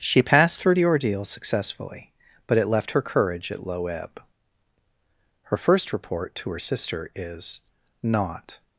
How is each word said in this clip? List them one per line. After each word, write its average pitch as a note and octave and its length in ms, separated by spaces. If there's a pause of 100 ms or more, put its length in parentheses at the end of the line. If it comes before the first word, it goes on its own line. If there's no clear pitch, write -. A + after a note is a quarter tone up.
She - 200
passed D3+ 360
through F3+ 160
the F3 120
ordeal A#2 400
successfully - 880 (340)
but A2+ 100
it G2+ 100
left A2 240
her C#3 100
courage F2+ 500
at G2 160
low F2+ 180
ebb. E2+ 340 (1300)
Her G#2 60
first - 360
report F2+ 420
to - 140
her E2+ 100
sister E2 540
is E2+ 460 (420)
not G2+ 580 (180)